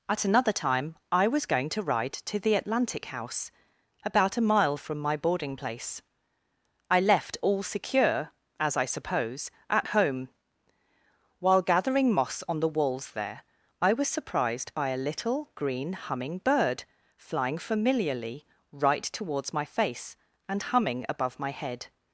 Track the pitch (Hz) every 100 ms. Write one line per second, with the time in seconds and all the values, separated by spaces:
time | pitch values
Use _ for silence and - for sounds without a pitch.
0 | - 208 196 220 247 - 143 131 151 -
1 | _ 180 208 294 - 131 151 214 170 120
2 | 123 - - 208 220 208 - 226 240 -
3 | - 127 113 - - _ _ _ _ _
4 | 214 214 196 - 220 214 156 143 - 151
5 | 147 151 165 180 143 135 131 120 - -
6 | _ _ _ _ _ _ _ _ _ 185
7 | 196 180 - - 190 196 190 202 - 262
8 | 196 113 156 _ _ _ 151 139 131 139
9 | - 175 113 131 - _ _ 156 - 214
10 | 165 131 131 _ _ _ _ _ _ _
11 | _ _ _ _ 185 185 185 175 262 269
12 | 262 175 123 - - 160 160 156 143 131
13 | - 107 104 113 _ _ _ _ 185 226
14 | 285 - - 160 120 123 - - 139 131
15 | 135 170 226 269 302 - 143 127 147 190
16 | - 127 131 185 - 277 147 127 - _
17 | _ _ - 151 127 160 - 220 226 269
18 | 170 127 113 135 _ _ _ 143 143 143
19 | - - 185 139 - 160 147 - 185 120
20 | - - _ _ - 196 - 247 185 123
21 | - - 127 - 139 135 139 123 - _
22 | _